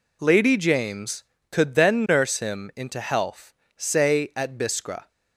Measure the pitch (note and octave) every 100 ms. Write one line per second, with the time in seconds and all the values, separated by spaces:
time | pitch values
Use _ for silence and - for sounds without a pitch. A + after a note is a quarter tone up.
0 | _ _ D3 F#3 A#3 B3+ E3 C#3 A2 G2+
1 | G#2+ - _ _ _ - D3+ C3 E3+ A3+
2 | A3 D3+ C3+ - A2 G2+ G2+ - B2+ B2
3 | - B2 F#2 - - _ _ _ - D#3+
4 | C#3+ D3 D3 - C3+ B2+ A#2 - - F#2
5 | _ _ _